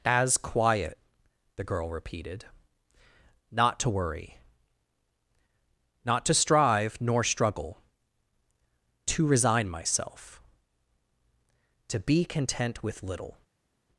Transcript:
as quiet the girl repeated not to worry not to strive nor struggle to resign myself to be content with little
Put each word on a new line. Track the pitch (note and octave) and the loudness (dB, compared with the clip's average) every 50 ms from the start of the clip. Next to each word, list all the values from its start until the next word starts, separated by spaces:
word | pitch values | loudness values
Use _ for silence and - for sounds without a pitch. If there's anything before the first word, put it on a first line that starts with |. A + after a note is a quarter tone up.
| _ | _
as | A#2+ B2 B2 B2+ C3 - | 2 2 2 4 2 2
quiet | - - - - A#2+ A2 A2+ A2+ G#2 E2+ D#2+ - _ _ _ _ _ _ _ _ _ _ _ _ | 0 -2 -2 0 2 4 4 2 2 -2 -6 -8 _ _ _ _ _ _ _ _ _ _ _ _
the | - G2 | -12 -6
girl | - G#2 F2 E2 E2 | -4 -4 -4 -4 -4
repeated | E2 D#2+ - - - E2+ D#2 - F2+ A#2 - - - - _ _ _ _ _ _ _ _ - _ _ _ _ _ _ _ _ _ | -6 -8 -8 -10 -12 -10 -10 -10 -12 -12 -14 -18 -20 -20 _ _ _ _ _ _ _ _ -20 _ _ _ _ _ _ _ _ _
not | A2 A2+ A#2 A#2+ - - | 2 2 4 4 2 0
to | - B2 | -2 -2
worry | G2+ F#2+ F2+ E2 D2+ D#2+ E2+ - - - - _ _ _ _ _ _ _ _ _ _ _ _ _ _ _ _ _ _ _ _ _ _ _ _ _ _ _ _ _ _ _ _ | 0 0 -2 -4 -6 -8 -12 -16 -20 -20 -20 _ _ _ _ _ _ _ _ _ _ _ _ _ _ _ _ _ _ _ _ _ _ _ _ _ _ _ _ _ _ _ _
not | A#2+ A#2 B2 - | -2 -2 0 2
to | - D#3+ | 2 2
strive | - - - D#3+ D3+ D3+ B2+ A2 G#2 G#2+ A2 - - | 2 4 4 4 6 6 6 4 4 2 -2 -4 -4
nor | A#2+ A#2+ A#2 A#2+ A2 | -2 0 2 2 2
struggle | - - - A#2+ G#2+ - - D2 D#2 - - _ _ _ _ _ _ _ _ _ _ _ _ _ _ _ _ _ _ _ _ _ _ _ _ _ | 0 0 2 0 0 0 -2 -10 -10 -12 -16 _ _ _ _ _ _ _ _ _ _ _ _ _ _ _ _ _ _ _ _ _ _ _ _ _
to | - - - D#3+ | -4 0 0 2
resign | D3 C#3+ A#2+ A#2 A#2 A2 A#2 A2 F#2 | 4 4 4 4 4 2 2 0 -2
myself | E2+ E2 E2 - - - - - - - - - - - - - _ _ _ _ _ _ _ _ _ _ _ _ _ _ _ _ _ _ _ _ _ _ _ _ _ _ _ - | -6 -6 -4 -2 -2 -2 -2 -6 -12 -18 -20 -20 -20 -20 -20 -20 _ _ _ _ _ _ _ _ _ _ _ _ _ _ _ _ _ _ _ _ _ _ _ _ _ _ _ -6
to | - G#2 | -6 -4
be | - - D3 E3+ F3 | 0 2 2 2 2
content | - - D#3+ C3+ - - - B2 A#2 A#2 - | 0 -2 -4 -2 -2 -2 -4 -4 -4 -4 -6
with | - G#2+ - - - | -8 -8 -8 -8 -10
little | F#2+ F2+ - - - - _ _ _ _ _ _ _ _ _ _ _ _ | -10 -8 -8 -10 -14 -14 _ _ _ _ _ _ _ _ _ _ _ _